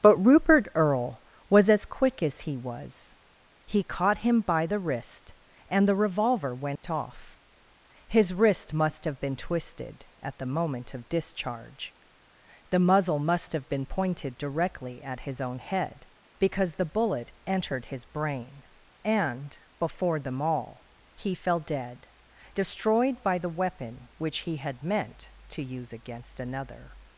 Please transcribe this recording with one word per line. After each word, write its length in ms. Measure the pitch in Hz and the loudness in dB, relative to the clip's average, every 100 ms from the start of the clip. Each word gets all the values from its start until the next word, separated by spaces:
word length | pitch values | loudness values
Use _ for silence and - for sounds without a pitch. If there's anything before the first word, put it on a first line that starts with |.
But 160 | 208 175 | 10 8
Rupert 500 | 202 302 - 311 - | 8 8 8 6 6
Earle 480 | 160 156 135 123 117 - - - | 2 2 2 -2 -8 -20 -20 4
was 200 | 202 202 | 6 8
as 160 | 214 | 4
quick 380 | - - 262 - | 2 0 0 2
as 180 | 151 - | -2 -2
he 160 | - 135 | -6 -6
was. 580 | 127 120 135 - - - _ _ _ _ | -8 -10 -12 -14 -18 -20 _ _ _ _
He 180 | - 208 | -2 -2
caught 360 | - - 185 208 | -2 0 0 2
him 220 | 233 233 | 2 2
by 240 | 196 160 | 2 0
the 140 | 165 208 | 0 -2
wrist, 540 | 175 120 - - - - _ - - | -2 -4 -6 -14 -14 -20 _ -20 -2
and 180 | 196 202 | 2 4
the 80 | |
revolver 600 | 196 208 185 226 240 143 | 4 0 2 2 2 -2
went 340 | 123 143 143 - | -4 -6 -6 -4
off. 500 | 156 117 - - - _ _ _ _ _ - - | -4 -6 -12 -20 -20 _ _ _ _ _ -20 2
His 260 | 226 185 | 4 4
wrist 420 | 185 220 180 - | 4 4 4 -2
must 320 | 156 156 - | 0 0 0
have 160 | - 139 | -6 -4
been 140 | 139 | -4
twisted; 720 | 135 - 170 - - 110 - - - | -4 -2 -2 -4 -8 -12 -14 -20 -12
at 160 | 151 - | -10 -6
the 80 | 127 | -4
moment 480 | 147 165 127 120 | -2 -2 -4 -8
of 140 | 127 120 | -12 -4
discharge 840 | 165 - - 127 117 117 131 - _ _ _ _ _ - - - | -4 -4 -8 -8 -8 -12 -14 -16 _ _ _ _ _ -20 -20 -2
the 80 | 185 | 4
muzzle 400 | 180 196 175 147 | 6 6 4 0
must 340 | 151 175 - | 0 0 -2
have 160 | 151 135 | -6 -4
been 180 | 139 135 | -4 -2
pointed 500 | - 190 175 139 123 | -2 -2 -2 -6 -6
directly 680 | 143 143 180 - 127 123 | -6 -2 -2 -2 -12 -10
at 180 | 139 127 | -10 -8
his 200 | - 131 | -8 -6
own 180 | 127 127 | -6 -6
head, 460 | - 190 156 - - _ _ _ | -4 -2 -4 -8 -20 _ _ _
because 340 | 190 - 185 | 0 2 -2
the 120 | 156 | 0
bullet 480 | 170 214 226 131 117 - - | -2 0 0 -2 -6 -12 -4
entered 400 | 190 - 131 - | -2 -2 -6 -6
his 180 | 131 | -10
brain, 580 | - 151 151 135 123 139 - - _ _ | -8 -4 -4 -4 -8 -16 -20 -20 _ _
and, 540 | 214 220 151 123 143 - - _ | 0 0 0 -4 -10 -14 -20 _
before 400 | 160 - 180 156 | -6 -2 0 0
them 240 | 135 127 | -2 -2
all, 440 | 156 151 110 - - - - - | 0 0 -4 -16 -20 -20 -20 -6
he 180 | 202 | -4
fell 240 | 180 - 170 | -2 0 0
dead; 480 | 151 147 123 123 - - _ - - | 0 -4 -4 -12 -20 -20 _ -20 -8
destroyed 680 | - 190 - 220 220 262 247 | -4 -4 -2 2 4 2 0
by 160 | 196 180 | -2 0
the 120 | 175 | -2
weapon 600 | 165 185 - 117 120 120 - | -2 -4 -4 -12 -12 -18 -6
which 240 | 156 - | -4 -4
he 160 | - 156 | -6 -4
had 240 | 143 123 | -6 -6
meant 500 | 151 208 120 - - - - | -2 -2 -2 -10 -18 -20 -12
to 120 | - | -8
use 320 | 135 127 120 | -6 -8 -10
against 460 | 113 - 117 123 - | -12 -12 -12 -10 -8
another. 560 | 123 135 127 113 127 - - | -6 -6 -8 -14 -18 -20 -20